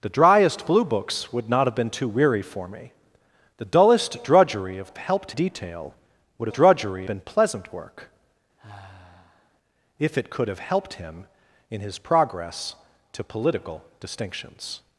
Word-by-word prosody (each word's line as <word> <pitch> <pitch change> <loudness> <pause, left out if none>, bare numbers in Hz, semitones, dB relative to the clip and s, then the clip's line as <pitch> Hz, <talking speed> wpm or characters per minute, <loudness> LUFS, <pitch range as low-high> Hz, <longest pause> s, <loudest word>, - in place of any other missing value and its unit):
The - - -7
driest 195 +5 +5
blue 220 - +4
books - - -4
would 120 -2 -6
not 130 +2 +2
have 125 - -2
been 120 -2 -2
too 130 +2 -5
weary 125 -1 +2
for 95 -1 -12
me 105 +4 -17 0.7
the - - -11
dullest 225 +8 +4
drudgery 100 - +3
of 95 -1 -15
helped 190 0 -4
detail 105 - -7 0.4
would 115 - -6
drudgery 100 - +3
been 100 -3 -7
pleasant 215 - -1
work, - - -16 1.9
if 155 +1 -2
it - - -4
could 120 -5 -3
have 95 -2 -7
helped 190 - -4
him 85 +1 -16 0.4
in 110 -2 -9
his 100 -2 -10
progress 95 - -1 0.4
to - - -10
political - - -5 0.2
distinctions." - - -10
120 Hz, 140 wpm, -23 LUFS, -, 1.9 s, driest